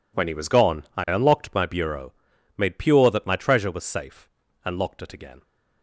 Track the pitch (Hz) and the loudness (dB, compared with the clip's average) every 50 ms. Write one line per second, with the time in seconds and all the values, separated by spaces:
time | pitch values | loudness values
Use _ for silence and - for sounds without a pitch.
0 | _ _ _ - 90 82 80 78 76 - - 123 113 90 80 78 - _ _ - | _ _ _ -4 -4 -4 -4 -8 -4 2 4 4 4 4 2 -2 -10 _ _ -8
1 | 87 - 90 101 127 147 147 - - - - 101 90 85 85 87 82 78 76 69 | -4 -2 -2 2 4 4 2 2 0 -6 -2 -2 -2 -2 -2 -4 -4 -4 -6 -8
2 | 67 67 _ _ _ _ _ _ _ _ _ - 101 95 - - - 156 147 139 | -12 -16 _ _ _ _ _ _ _ _ _ -4 -4 -4 -4 -2 0 4 6 6
3 | 131 120 98 104 _ 95 95 95 - - 135 117 98 98 85 - - - - 95 | 6 6 4 0 _ -2 -4 -2 0 0 0 0 0 -4 -8 -8 -10 -8 -10 -10
4 | 73 65 _ - _ _ _ _ _ _ _ _ _ 90 90 90 95 87 _ - | -10 -12 _ -20 _ _ _ _ _ _ _ _ _ -8 -4 -4 -4 -6 _ -14
5 | 92 - - 76 - 71 64 - _ _ _ _ _ _ _ _ | -16 -16 -16 -18 -18 -20 -20 -20 _ _ _ _ _ _ _ _